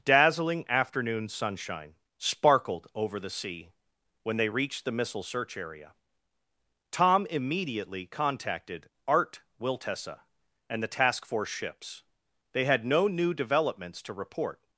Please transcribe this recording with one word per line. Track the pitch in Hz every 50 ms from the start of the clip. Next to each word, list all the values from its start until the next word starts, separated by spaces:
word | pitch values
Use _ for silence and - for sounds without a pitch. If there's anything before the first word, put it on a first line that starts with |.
| _
Dazzling | - 135 139 147 165 156 165 165 165 170 170 -
afternoon | - 120 131 127 - - 135 120 117 113 110 110 104
sunshine | - - 113 107 98 92 - - 90 80 76 76 78 _ _ _ _
sparkled | _ - - - _ - 147 143 127 - - 92 82 - - _
over | 110 107 104 98 101
the | 92 95
sea | - - - 101 87 85 80 82 _ _ _ _ _ _ _ _ _ _ _
when | 113 110
they | 113 113
reached | 107 104 127 139 139 - - _
the | 131 113
missile | 120 120 - - 104 90
search | - - 123 120 - -
area. | 101 87 80 78 78 76 76 _ _ _ _ _ _ _ _ _ _ _ _ _ _ _ _ _ _ _ _
Tom | - - 180 185 185 196 202 -
immediately | 175 143 127 131 160 190 185 143 117 104 95 - 95 92 90
contacted | - - - 147 143 139 117 - 110 90 82 _ - 90 80 - _ _ _ _ -
Art | 147 175 160 - - - _ _ _ _
Wiltessa | 110 127 131 120 - 107 95 - - 85 73 - _ _ _ _ _ _ _ _ _ _
and | 117 110
the | 110
task | 107 - - 131 123 117 - -
force | - 120 110 101 -
ships. | - - 110 85 - _ - - - - _ _ _ _ _ _ _ _ _ _ _
They | 131 127
had | 135 139 120 113
no | 123 143 165 196 208
new | 180 170 175 175 175
developments | 139 131 113 139 151 160 135 - - 90 87 85 - -
to | - 101
report. | 95 95 _ - - 147 90 73 _ _ _ _